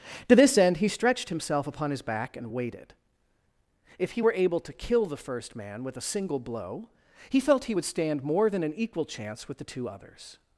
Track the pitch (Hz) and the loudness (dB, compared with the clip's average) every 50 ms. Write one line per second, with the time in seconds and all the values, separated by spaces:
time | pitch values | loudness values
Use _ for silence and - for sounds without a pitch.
0 | - - - - - - 247 220 285 277 - 214 185 180 175 151 202 202 - - | -16 -16 -16 -16 6 8 10 10 10 8 8 6 6 6 4 2 0 0 0 2
1 | - 247 247 - - - 180 160 - - 156 143 143 147 135 - 156 147 143 123 | 2 2 2 0 -4 -6 -6 -6 -4 -2 -2 -2 -2 -4 -6 -6 -4 -4 -4 -4
2 | - - 110 107 117 - - 123 123 113 113 127 123 117 98 95 - _ - _ | -4 -6 -4 -4 -6 -8 -10 -12 -12 -8 -6 -6 -6 -6 -8 -12 -18 _ -20 _
3 | _ _ _ _ _ _ _ _ _ _ _ _ _ _ _ _ _ _ - - | _ _ _ _ _ _ _ _ _ _ _ _ _ _ _ _ _ _ -6 -6
4 | 185 175 - 233 226 226 220 185 185 180 170 165 - - - - - - 240 233 | -6 -4 -2 2 2 2 4 4 2 2 2 0 -4 -6 -12 -12 -2 0 2 2
5 | 214 170 143 127 - - 127 120 110 - - 117 101 101 101 113 127 131 123 127 | 2 0 -4 -10 -8 -8 -8 -8 -8 -10 -12 -12 -12 -10 -10 -8 -8 -8 -8 -8
6 | - - - 208 190 185 147 135 120 123 117 113 92 90 113 175 226 _ _ _ | -8 -6 -4 -4 -2 -2 -4 -4 -4 -6 -8 -6 -6 -8 -10 -10 -12 _ _ _
7 | _ _ _ - - - - 269 - - 285 254 - - 220 180 - - - - | _ _ _ -20 -8 0 0 2 4 4 2 2 2 -2 -2 -2 -2 -2 -2 -2
8 | 165 156 151 143 131 147 151 190 220 220 196 190 160 151 156 208 226 220 - 170 | 0 0 0 -2 -2 0 2 2 2 2 2 0 -2 -2 -2 -4 -4 -4 -2 -4
9 | 147 - - - 107 104 107 - - - - - - - - 131 123 104 98 98 | -4 -4 -6 -10 -8 -10 -10 -12 -10 -12 -12 -12 -12 -10 -8 -6 -6 -6 -8 -10
10 | - - - - - - - _ _ _ _ | -16 -20 -20 -20 -20 -20 -20 _ _ _ _